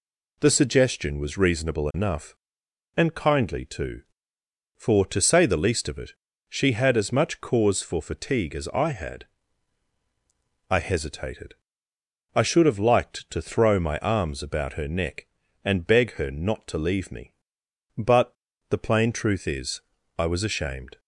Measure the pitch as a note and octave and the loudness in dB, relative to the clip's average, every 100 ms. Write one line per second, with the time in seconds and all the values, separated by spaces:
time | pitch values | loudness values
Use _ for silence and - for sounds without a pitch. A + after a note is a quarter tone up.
0 | _ _ _ _ D3+ - C3 C3+ B2+ - | _ _ _ _ 2 4 2 4 2 0
1 | D2+ D2 D2 F#2+ F#2 D#2+ D#2+ D2+ D2 D#2 | -6 -4 -6 2 2 2 -2 -4 -4 -2
2 | G#2 D2+ - _ _ _ _ _ _ - | -2 -4 -8 _ _ _ _ _ _ 0
3 | E3 - D#3 D3 G#2+ C2+ B1+ - C2+ A1+ | 0 2 2 2 0 -4 -8 -8 -8 -8
4 | _ _ _ _ _ _ _ _ - G#2 | _ _ _ _ _ _ _ _ 2 2
5 | F#2+ G2 - E3+ D#3+ D#2+ F#2+ A#2 - C#2 | 4 0 2 4 4 2 0 -2 -6 -10
6 | B1 _ _ _ _ - C#3 A2 C3+ A#2+ | -14 _ _ _ _ -2 -2 2 2 2
7 | G2 B2+ E3 - - A#2+ G#2 G2 - E2+ | 0 -2 -2 -4 -2 2 2 2 -4 -6
8 | - - - C3 D#2+ D2 D2+ A2 D#3+ A2+ | -6 -12 -4 -2 -2 -6 -6 -4 -4 -4
9 | C#2 B1+ - _ _ _ _ _ _ _ | -10 -12 -20 _ _ _ _ _ _ _
10 | _ _ _ _ _ _ _ F#2 - F2+ | _ _ _ _ _ _ _ -2 0 -4
11 | D#2 - C2+ B1+ - - _ _ _ _ | -4 -10 -12 -12 -18 -20 _ _ _ _
12 | _ _ _ A#2 A2+ E3+ D#3+ G2+ A2 A2+ | _ _ _ -2 2 4 4 4 4 4
13 | - - - - - - A2 G2 D#2+ D2+ | 2 -14 -8 -8 -4 2 4 4 0 -2
14 | G2 A2 E2 C#2+ D2 D#2 C2+ - D2 F2 | 0 0 -2 -6 -6 -4 -4 -6 -4 -2
15 | E2 - _ _ _ _ G2+ F#2+ E2+ A#2 | -4 -6 _ _ _ _ -2 -2 4 4
16 | B2 - C#2+ C#2 F#2 A2 - D#2+ D#2+ G2 | 4 -4 -6 -4 -4 -4 -6 -4 -2 -2
17 | - A1+ - _ _ _ _ _ _ - | -6 -14 -16 _ _ _ _ _ _ -6
18 | G#2+ B2 - _ _ _ _ C3 - A2 | 4 4 2 _ _ _ _ -6 0 2
19 | A#2 - A2 F#2+ - C#2 - - _ _ | 2 0 -2 0 -2 -6 -8 -12 _ _
20 | _ - E2 F2 G#2+ - D2 C2 C2 - | _ -4 0 0 -2 -4 -6 -8 -14 -20